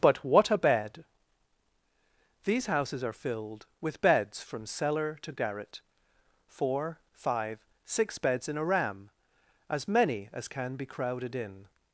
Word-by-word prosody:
But - - +6
what - - +8
a - - +5
bed! - - +2 1.4
These 225 +6 +1
houses 140 -2 -1
are 115 - -2
filled 110 -2 -7
with 155 -2 -5
beds 105 0 +5
from 110 - -9
cellar 155 +5 -1
to 155 - -9
garret, 105 -7 -5 0.7
four, 145 +4 -2
five, 110 -2 -2 0.2
six 225 -2 0
beds 125 0 0
in 150 - -3
a 155 - -1
ram; 105 - 0 0.6
as 150 0 -3
many 130 - +3
as 120 - -7
can 130 0 -5
be 135 0 -6
crowded 125 -1 -4
in. 100 -5 -7
130 Hz, 140 wpm, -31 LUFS, 110-155 Hz, 1.4 s, what